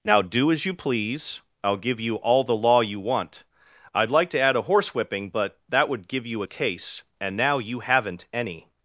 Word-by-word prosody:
Now, 105 -1 +6
do 120 - +2
as 160 0 +1
you 190 - -1
please. 130 - -3 0.2
I'll 100 0 +1
give 120 +3 -2
you 115 0 -2
all 125 +4 +3
the 125 - +1
law 120 +2 +5
you 105 -2 -3
want. 95 - -3 0.5
I'd 110 +2 +2
like 160 +4 +4
to - - -1
add 135 0 +5
a - - +1
horsewhipping, 170 - 0
but - - -2
that - - +4
would 90 - -5
give 130 +2 -4
you 115 -3 -5
a - - -4
case - - -5 0.2
and 95 +1 -4
now 140 +2 +3
you 120 +2 -6
haven't 120 -7 +1
any." 115 -9 -5
120 Hz, 210 wpm, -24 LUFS, 105-135 Hz, 0.5 s, Now